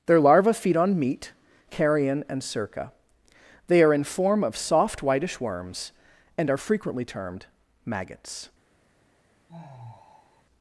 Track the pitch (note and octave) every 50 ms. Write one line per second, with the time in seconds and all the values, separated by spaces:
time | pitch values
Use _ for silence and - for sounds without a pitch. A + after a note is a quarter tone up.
0 | _ - E3+ E3 C#3+ C#3 D3 F3+ F#3+ A3+ G#3+ - - F#3+ E3 D#3+ F3 G3 G3+ F3
1 | C#3 B2 C#3+ - - - - _ _ _ _ _ _ _ - - D#3+ D3 D3+ D3+
2 | C#3 C3+ C#3 D3 - - C#3 C3+ C3 - - B2+ G#2 - - - - - _ _
3 | _ _ _ _ _ _ _ _ _ - - _ _ - F3 F3 D#3+ D3+ D3 C#3+
4 | C#3+ - - - F3+ G3 G#3 G#3+ E3+ A2 - - - - E3+ D#3+ F#3+ A3 - -
5 | - C#3 C3+ C#3 D#3+ F3+ - - B2 A2 F#2 F2 F2+ F2+ - - - - _ _
6 | _ _ _ _ _ _ _ - E3 C#3 C3+ C#3 - - G#3+ G3+ - E3+ - B2
7 | B2 - - G#2+ F#2+ F2+ F2+ F#2+ - _ _ _ _ _ _ _ _ A#2+ A2+ F#2+
8 | F#2 - - - - - - - - - _ _ _ _ _ _ _ _ _ _
9 | _ _ _ _ _ _ _ _ _ _ E3+ E3 D#3+ D3 C3 B2 A#2+ A#2 G#2 F#2+
10 | - _ _ _ _ _ _ _ _ _ _ _